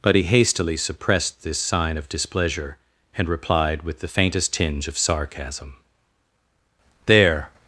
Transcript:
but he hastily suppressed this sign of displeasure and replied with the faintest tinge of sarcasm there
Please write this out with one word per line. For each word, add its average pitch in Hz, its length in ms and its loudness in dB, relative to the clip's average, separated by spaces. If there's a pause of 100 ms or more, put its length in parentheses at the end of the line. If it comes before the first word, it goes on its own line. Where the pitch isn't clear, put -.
but 98 140 2
he 98 80 4
hastily 87 540 2
suppressed - 640 -4
this 78 160 -6
sign 80 380 -2
of 71 120 -10
displeasure 78 680 -6 (400)
and 87 120 -2
replied 78 540 0
with 85 160 -8
the - 80 -8
faintest 90 480 0
tinge 76 340 -2
of - 100 -8
sarcasm 69 760 -6 (1300)
there 92 440 6 (160)